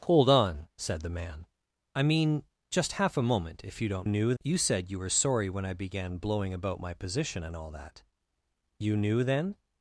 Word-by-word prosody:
"Hold 150 -7 +7
on," 95 - +5
said 80 - -4
the 85 - -7
man. 85 -1 -9 0.5
"I 135 - +1
mean, 155 -1 +3 0.3
just 180 -4 +1
half 195 -5 +1
a - - +4
moment, 105 -9 -1
if 95 -4 -11
you 115 - +1
don't 95 -1 -4
knew. 105 +4 +2
You 160 +6 0
said 100 - +2
you 100 - -5
were 95 0 -6
sorry 115 -2 +4
when 95 +1 -5
I 95 - -4
began 95 -1 -6
blowing 105 -2 -2
about 90 -1 -4
my 90 -1 -8
position 100 - -4
and 80 +1 -9
all 80 -1 -11
that. 75 -1 -16 0.8
You 105 0 0
knew, 110 +4 +2
then?" 150 +10 0
100 Hz, 200 wpm, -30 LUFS, 90-135 Hz, 0.8 s, Hold